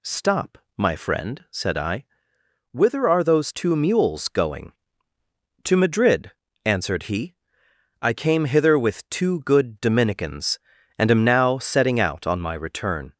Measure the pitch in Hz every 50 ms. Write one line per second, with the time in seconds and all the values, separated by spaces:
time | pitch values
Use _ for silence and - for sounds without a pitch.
0 | _ - - - - 196 196 - - - _ - _ _ _ - 101 90 80 -
1 | - - 80 - - 101 135 - _ _ - - - 98 78 76 76 82 92 123
2 | - _ _ _ _ _ _ _ _ _ _ _ _ _ - 123 180 240 285 277
3 | 262 185 170 180 170 160 160 156 147 - - - - 175 165 151 147 175 226 226
4 | 156 90 78 76 - - _ 98 85 78 71 - - - _ _ _ _ _ _
5 | _ _ _ _ _ _ _ _ _ _ _ _ _ - 185 185 185 175 147 202
6 | 247 226 117 80 - 98 _ _ _ _ _ _ _ 107 104 92 - - 95 82
7 | - - 101 101 143 180 _ _ _ _ _ _ _ _ _ _ _ _ _ _
8 | - 120 117 - - 156 160 160 156 131 131 151 143 160 156 143 117 110 - -
9 | - _ - - 185 180 180 165 - - 139 143 135 120 110 _ - 113 110 120
10 | 120 107 98 - 87 73 73 73 - - - - _ _ _ _ _ _ _ -
11 | 110 110 117 113 110 120 123 127 127 127 131 131 - - - 139 127 131 123 120
12 | 101 82 71 - - 82 87 90 87 82 82 78 76 82 - - - 101 85 76
13 | 67 65 _